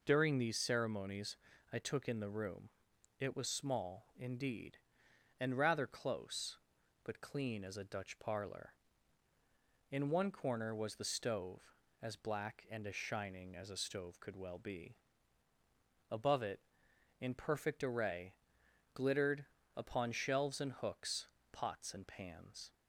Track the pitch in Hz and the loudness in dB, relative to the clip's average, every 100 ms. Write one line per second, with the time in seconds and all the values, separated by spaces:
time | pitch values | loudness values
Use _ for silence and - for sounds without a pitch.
0 | - 147 156 135 117 107 - 120 113 107 | 8 8 8 6 4 2 2 4 4 0
1 | 98 98 104 - - - - 117 - 139 | -2 -4 -4 -8 -16 -20 -6 -4 0 0
2 | - 113 101 107 104 90 104 _ _ _ | 0 -2 -2 0 -2 -4 -12 _ _ _
3 | _ _ 135 135 123 - 143 123 92 92 | _ _ -2 0 -2 -2 2 0 0 -8
4 | - - 127 123 139 104 - - _ _ | -16 -10 -6 -2 -2 -2 -8 -16 _ _
5 | - - _ _ 127 127 151 160 127 - | -20 -20 _ _ 0 4 6 4 0 -2
6 | 139 87 - - - - _ _ _ _ | -2 -2 -4 -6 -6 -10 _ _ _ _
7 | - - - 143 135 110 95 101 98 98 | -10 -8 -6 -2 0 -2 -4 -6 -4 -6
8 | 95 - - 104 101 50 - _ _ _ | -6 -6 0 0 0 -6 -12 _ _ _
9 | _ _ _ _ _ _ _ _ _ 139 | _ _ _ _ _ _ _ _ _ 0
10 | 143 165 196 - 135 117 110 110 107 - | 4 4 2 0 0 2 0 0 -2 -2
11 | 107 - 123 104 90 95 - - _ _ | -4 0 0 0 -2 -8 -16 -20 _ _
12 | 113 107 113 104 107 - - 113 104 - | -8 -4 -2 -2 -2 -8 -8 -6 -4 -4
13 | - 113 101 92 92 87 101 92 - 101 | -2 -2 -2 -6 -8 -8 -6 -4 -4 -4
14 | 87 - - 95 92 90 107 92 85 - | -6 -8 -10 -6 -6 -6 -6 -6 -10 -16
15 | _ _ _ _ _ _ _ _ _ _ | _ _ _ _ _ _ _ _ _ _
16 | _ 113 139 143 104 98 _ _ _ _ | _ 2 4 4 2 -4 _ _ _ _
17 | _ _ 127 127 - 147 160 147 131 120 | _ _ -4 -2 0 0 0 0 0 2
18 | 107 87 92 - _ _ _ _ _ - | 2 0 -6 -14 _ _ _ _ _ 0
19 | 131 139 143 143 139 _ _ - 117 127 | 4 6 4 2 -4 _ _ -8 0 2
20 | 120 117 - 135 143 139 139 123 107 - | 2 2 2 4 2 0 -2 0 -2 -2
21 | - - - _ _ - 113 82 - 101 | -4 -4 -6 _ _ -2 -2 -2 -8 -8
22 | 95 - 92 82 92 - - _ | -10 -10 -10 -10 -14 -14 -14 _